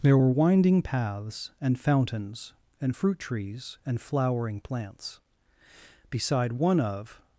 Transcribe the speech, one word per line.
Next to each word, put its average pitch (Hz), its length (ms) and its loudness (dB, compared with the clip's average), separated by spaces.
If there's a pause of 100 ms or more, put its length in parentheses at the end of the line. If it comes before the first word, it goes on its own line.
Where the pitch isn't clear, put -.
There 139 140 8
were 131 160 6
winding 180 520 4
paths 107 680 -6 (100)
and 127 160 2
fountains, 117 760 -2 (280)
and 131 140 -2
fruit 190 260 -2
trees 107 680 -10
and 123 140 -4
flowering 120 640 -4
plants. - 600 -12 (920)
Beside 123 420 -2
one 165 280 2
of 104 400 -6 (180)